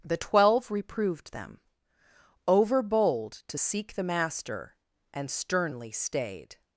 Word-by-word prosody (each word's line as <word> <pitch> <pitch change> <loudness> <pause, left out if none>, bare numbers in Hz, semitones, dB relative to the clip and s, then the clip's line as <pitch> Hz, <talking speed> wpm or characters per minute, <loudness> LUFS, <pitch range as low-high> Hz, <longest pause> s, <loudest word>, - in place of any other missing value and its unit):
The 170 0 -2
twelve 210 +5 +5
reproved 205 -4 -4
them: - - -12 0.9
'Overbold 210 - +3
To 150 - -8
seek 205 +8 -2
the 195 - -4
Master;' 170 -3 -3 0.4
and 140 0 -7
sternly 145 -8 -2
stayed. 110 - -5
185 Hz, 105 wpm, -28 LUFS, 155-210 Hz, 0.9 s, twelve